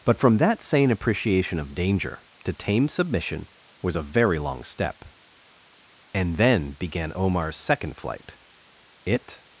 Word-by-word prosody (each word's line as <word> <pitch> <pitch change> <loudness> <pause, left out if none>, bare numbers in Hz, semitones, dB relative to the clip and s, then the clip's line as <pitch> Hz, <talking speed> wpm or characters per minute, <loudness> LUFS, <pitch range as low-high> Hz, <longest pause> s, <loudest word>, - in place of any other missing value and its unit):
But 120 - +3
from 120 -5 +6
that 225 - +3
sane 140 -4 +4
appreciation 95 -5 +1
of 70 -1 -9
danger 95 +3 -1 0.2
to - - -2
tame 110 +8 +1
submission 175 +3 -2 0.3
was 90 -2 -2
a 85 - -1
very 85 +3 +2
long 65 -4 -6
step. - - -4 1.1
And 90 -4 -1
then 110 - +4
began 80 +1 -5
Omar's 90 -4 -1
second - - 0
flight. - - -10 0.7
It - - -3
95 Hz, 140 wpm, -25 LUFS, 80-115 Hz, 1.1 s, from